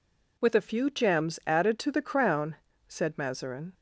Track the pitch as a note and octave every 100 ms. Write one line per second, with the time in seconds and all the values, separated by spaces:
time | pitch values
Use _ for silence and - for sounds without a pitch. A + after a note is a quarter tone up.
0 | _ _ _ _ A#3 A3+ - A3 C#4+ -
1 | A3 E3 D#3+ E3 - D#3+ G3 A3 D4 D4
2 | - C#4 A#3 D3+ D3+ D#3 _ _ _ -
3 | D#3+ D#3 C3+ C3 C3 B2+ E3+ _